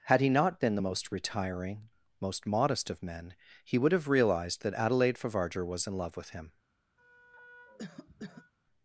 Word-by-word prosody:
Had 130 0 +5
he 135 - +4
not 165 +8 +3
been 120 -5 +1
the 100 - -1
most 95 +1 0
retiring, 95 +1 -5 0.3
most 95 +2 -3
modest 120 +4 +1
of - - -9
men 85 0 -11 0.3
he 125 - 0
would 150 +5 +4
have 185 -6 +2
realized 90 -11 +2
that 105 -3 -2
Adelaide 125 +2 +2
Favarger 95 -8 -3
was 90 +2 -1
in 100 -2 -6
love 85 -4 -6
with - - -12
him. 80 +1 -14
105 Hz, 155 wpm, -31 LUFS, 90-130 Hz, 0.3 s, Had